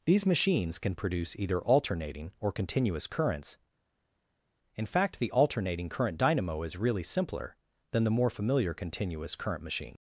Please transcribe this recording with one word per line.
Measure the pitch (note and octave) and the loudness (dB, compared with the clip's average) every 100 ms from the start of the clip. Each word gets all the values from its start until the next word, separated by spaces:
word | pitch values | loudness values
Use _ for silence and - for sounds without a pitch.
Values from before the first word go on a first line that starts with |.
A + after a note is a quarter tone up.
These | - G3+ | 4 4
machines | F#3+ E3 - D3+ E2+ - | 6 4 4 2 2 0
can | G2+ | -2
produce | F2 F#2+ F2 E2+ - | 0 0 0 -2 -2
either | F#2+ F2+ | 0 0
alternating | - C3+ - E2+ D2+ C#2 D#2+ _ | 4 4 4 -4 -4 -8 -12 _
or | G#2 | -4
continuous | - G2 C3+ A#2+ D#2+ | -2 -2 0 0 0
currents, | - - D3+ D2+ - - _ _ _ _ _ _ _ _ _ _ _ - | -4 -2 -2 -2 -6 -10 _ _ _ _ _ _ _ _ _ _ _ -8
in | A2 | -2
fact | F3+ F#3+ - | 0 0 -2
the | B2 | 0
alternating | B2 D3 - F#2+ F2 F2 | 4 4 2 -2 -2 -4
current | - A#2 E2 | -2 -2 2
dynamo | C3 D#3+ F2+ D#2 | 2 2 0 -2
is | E2 F2 | -4 -2
really | A#2+ G#2 | 0 0
simpler | E2 - F3+ C#2 C2 _ _ _ _ | -2 -2 -2 -4 -8 _ _ _ _
than | A#2 | 2
the | A2+ | 2
more | A2+ B2 | 4 2
familiar | - G#2+ C#3 F#2 | 0 0 2 2
continuous | D#2+ F2+ - F#2+ D#2 D#2 | -2 -6 -2 -4 -2 -6
current | - - E2 | -6 -4 -4
machine. | D#2 - C2+ - _ | -6 -8 -8 -14 _